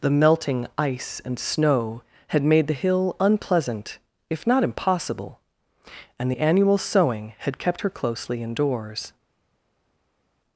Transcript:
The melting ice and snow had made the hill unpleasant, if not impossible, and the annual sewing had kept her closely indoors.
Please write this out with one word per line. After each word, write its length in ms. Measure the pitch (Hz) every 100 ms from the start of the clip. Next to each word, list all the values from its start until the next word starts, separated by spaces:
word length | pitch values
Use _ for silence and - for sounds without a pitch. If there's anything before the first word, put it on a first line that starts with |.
The 80 | 139
melting 560 | 143 156 160 - 127 120 -
ice 420 | 147 123 - -
and 140 | 131 123
snow 640 | - - 151 131 113 113 _ _ _
had 140 | 151
made 220 | 143 156
the 80 | 151
hill 440 | 143 185 185 185 -
unpleasant, 800 | 196 214 - 175 127 107 - - _ _ _
if 180 | 160 -
not 160 | 262
impossible, 760 | 156 - - 180 - 117 101 - _ _ _ _ - - - _
and 140 | 127
the 80 | 127
annual 400 | 151 185 196 196
sewing 560 | - 202 151 107 110 -
had 180 | - -
kept 240 | - -
her 100 | 202
closely 520 | - 120 113 - 120
indoors. 680 | 117 113 143 123 107 110 - _ _ _ _ _ _ _ _ _ _ _ _ _ _